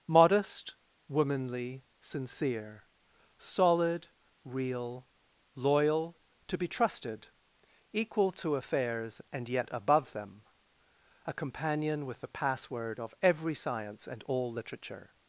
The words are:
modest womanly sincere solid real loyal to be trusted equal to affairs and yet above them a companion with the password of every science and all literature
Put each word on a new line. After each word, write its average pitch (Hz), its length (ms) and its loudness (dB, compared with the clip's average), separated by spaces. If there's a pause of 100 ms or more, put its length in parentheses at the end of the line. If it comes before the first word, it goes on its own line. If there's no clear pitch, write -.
modest 175 680 6 (320)
womanly 131 760 -2 (180)
sincere 117 840 -4 (540)
solid 170 720 2 (360)
real 127 640 -4 (500)
loyal 151 600 2 (320)
to 165 100 -4
be 170 100 -2
trusted - 600 -2 (640)
equal 208 400 2
to 156 240 0
affairs 120 680 -2 (100)
and 123 160 -6
yet 123 240 0
above 135 400 2
them 104 300 -10 (840)
a - 80 -6
companion 151 720 -2
with 127 140 -8
the - 80 -10
password 123 720 -4
of 113 240 -8
every 160 320 4
science 107 540 -6
and 127 160 -10
all 127 280 -2
literature 110 580 -10 (180)